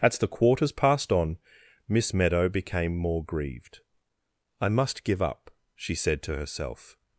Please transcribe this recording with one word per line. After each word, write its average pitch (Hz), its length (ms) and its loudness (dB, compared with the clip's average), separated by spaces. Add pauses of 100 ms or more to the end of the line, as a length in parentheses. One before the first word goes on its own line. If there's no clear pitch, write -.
As 120 160 4
the 101 100 0
quarters 127 440 2
passed 139 400 2
on, 85 260 2 (500)
Miss 113 280 0
Meadow 87 340 4
became 90 480 -2
more 85 260 -2
grieved." 73 580 -8 (800)
I 101 100 0
must 127 340 0
give 95 160 0
up," 80 300 -4 (260)
she - 180 -6
said 78 280 0
to 76 140 -6
herself. 71 600 -10 (240)